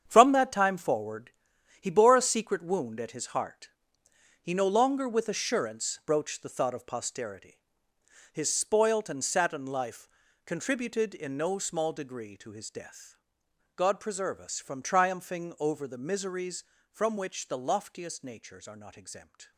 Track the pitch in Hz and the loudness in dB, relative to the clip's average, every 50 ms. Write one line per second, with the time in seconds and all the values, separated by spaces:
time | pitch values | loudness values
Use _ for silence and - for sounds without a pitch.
0 | _ - - 214 247 277 269 269 262 262 - 202 196 196 190 175 - 165 131 107 | _ 8 10 10 10 12 10 4 4 2 2 2 2 2 2 -2 -2 -2 -2 -2
1 | 107 107 107 110 123 - _ _ _ _ _ _ _ _ - _ - 196 156 208 | -2 -8 -10 -12 -14 -18 _ _ _ _ _ _ _ _ -20 _ -8 2 6 8
2 | 220 240 254 247 240 - - 226 208 - 208 170 170 165 190 185 135 113 110 113 | 10 10 8 8 6 2 0 -2 0 -2 -4 -4 -2 -4 -2 -2 -2 -6 -6 -8
3 | 117 110 - 123 - - - 143 107 92 - _ - - _ _ _ _ _ _ | -10 -10 -8 -10 -12 -4 -2 -4 -4 -4 -8 _ -20 -20 _ _ _ _ _ _
4 | _ _ _ _ _ _ _ _ _ 170 175 190 196 190 196 220 247 269 277 269 | _ _ _ _ _ _ _ _ _ -4 0 2 2 4 4 4 4 4 2 -2
5 | 269 247 214 226 226 - 190 - - - 247 202 135 107 110 113 - - - - | -4 0 -2 -2 -2 -2 -6 -4 -2 -2 0 0 -2 -2 -6 -6 -8 -8 -8 -8
6 | _ - 151 151 143 - - - - 135 - - 139 127 123 117 - - - 120 | _ 0 0 0 0 -2 -10 -10 -12 -10 -4 -2 -2 -2 -2 -6 -8 -8 -8 -6
7 | - - _ - 120 107 98 90 - 90 _ _ _ _ _ _ _ _ _ _ | -6 -6 _ -6 -8 -8 -8 -12 -18 -20 _ _ _ _ _ _ _ _ _ _
8 | _ _ - - - _ _ 160 147 - - - - _ 220 214 220 220 226 214 | _ _ -20 -20 -20 _ _ -4 -2 -2 0 -2 0 _ 4 4 4 4 4 0
9 | 208 - 151 135 123 - - 185 175 170 - 147 135 131 139 131 127 117 107 - | -2 -4 -8 -6 -4 0 2 2 2 2 0 -6 -6 -4 -4 -4 -4 -4 -8 -14
10 | - _ _ _ _ _ _ _ _ - 175 160 - - 269 233 247 233 - 226 | -20 _ _ _ _ _ _ _ _ -8 -8 -4 -2 -2 -2 -2 -4 -4 -2 -2
11 | 220 208 - - 156 139 135 139 156 180 196 196 - - 170 165 156 160 156 165 | -2 -2 -4 -10 -10 -8 -4 -2 -2 -2 -2 -2 -4 -4 -2 -2 -2 -2 -2 -6
12 | 143 127 127 123 110 104 101 - - 113 101 110 101 - _ 117 85 - - - | -10 -10 -10 -12 -12 -12 -16 -18 -16 -16 -14 -14 -14 -12 _ -12 -14 -14 -20 -20
13 | - - _ _ _ _ _ _ _ _ _ _ _ _ _ - 180 190 208 190 | -20 -20 _ _ _ _ _ _ _ _ _ _ _ _ _ 2 2 2 2 2
14 | - 220 196 180 190 165 117 - 90 - - - - - 143 131 131 - 196 185 | -4 -8 -6 -4 -4 -4 -4 -6 -10 -10 -10 -10 -10 -10 -12 -10 -4 2 4 4
15 | 185 185 185 180 - - 185 175 170 170 160 _ 151 151 156 139 143 127 131 123 | 4 4 0 -6 -6 -8 -8 -8 -8 -10 -6 _ -2 -2 0 -2 -8 -10 -10 -8
16 | 127 156 196 196 185 190 180 185 180 180 170 - - _ _ _ _ _ _ - | -4 -4 -4 -4 -4 -6 -6 -6 -8 -8 -8 -12 -14 _ _ _ _ _ _ -2
17 | 202 226 220 208 190 180 - - - _ 143 131 127 139 185 202 - - _ - | -2 -2 -2 -4 -6 -6 -8 -10 -8 _ -8 -4 0 0 0 0 -2 -8 _ -12
18 | 175 165 - - - 131 117 101 - - 95 92 - 110 104 107 104 98 - 107 | -12 -10 -12 -12 -12 -14 -14 -14 -18 -20 -20 -18 -16 -16 -16 -16 -16 -18 -18 -18
19 | 92 90 - 92 82 78 _ _ - _ _ | -18 -16 -16 -16 -18 _ _ _ -20 _ _